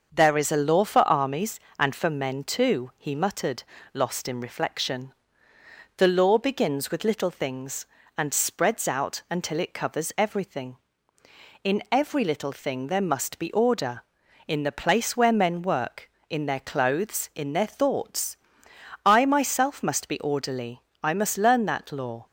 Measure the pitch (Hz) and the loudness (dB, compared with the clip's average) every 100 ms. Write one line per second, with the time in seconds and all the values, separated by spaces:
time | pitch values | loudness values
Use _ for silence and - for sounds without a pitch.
0 | _ - 156 147 147 151 143 165 208 254 | _ 4 4 6 0 0 4 4 4 4
1 | - 151 135 143 196 - _ - 143 - | 4 2 0 -2 -6 -8 _ 0 0 0
2 | 175 143 135 135 143 - 254 156 123 _ | -2 -2 -4 -6 -6 0 2 0 -4 _
3 | 151 143 196 - 156 127 - - - 135 | -8 -2 -4 -2 -6 -6 -12 -20 -14 -2
4 | 127 - - 123 120 - 160 - - 127 | -2 -2 -6 -8 -8 -6 -6 -4 -6 -6
5 | 131 _ _ _ _ _ - - - - | -8 _ _ _ _ _ -20 -20 -20 2
6 | 185 180 185 220 269 262 190 139 - 170 | 4 6 4 4 2 0 -2 0 -4 -2
7 | 214 208 180 - 139 131 135 - - _ | -2 -2 -4 -4 -6 -6 -10 -12 -12 _
8 | _ - 151 - - - 175 226 - 131 | _ -4 -2 -2 -2 2 0 2 -4 -2
9 | 127 - _ 175 - 156 180 - 139 143 | -4 -6 _ -6 -4 -4 -4 -6 -4 -4
10 | 160 - 208 202 185 143 127 127 _ _ | -4 -2 -2 -2 -6 -8 -10 -14 _ _
11 | _ _ _ - - - 202 202 - 247 | _ _ _ -20 -20 -8 -2 -2 2 0
12 | 294 285 185 143 139 139 147 131 135 190 | 2 0 0 0 -4 -6 -6 -6 -2 -2
13 | 185 139 - - 170 - 240 233 123 120 | 0 -2 -4 -6 -4 2 2 2 -4 -6
14 | _ _ _ _ - 156 143 - 170 208 | _ _ _ _ -6 -2 -2 -2 2 2
15 | - - 233 226 180 175 180 147 117 - | 2 2 4 4 2 0 -2 -2 -2 -10
16 | - _ _ 156 143 135 - 151 127 147 | -20 _ _ -6 -4 -4 -4 0 2 2
17 | 214 - - - 143 156 208 - 277 156 | -2 -6 -8 -8 -4 -2 -2 0 0 0
18 | - - - - _ _ - - - - | -4 -6 -6 -10 _ _ -20 -20 -20 0
19 | 196 214 277 285 254 - 269 - 180 139 | 6 6 6 2 2 0 0 0 -4 -4
20 | - 143 147 143 143 127 120 123 _ _ | -4 -6 -2 -2 -2 -6 -8 -12 _ _
21 | 151 180 208 196 220 247 196 143 - 143 | -2 0 -2 2 4 4 2 -4 -6 -8
22 | 123 117 113 | -8 -8 -14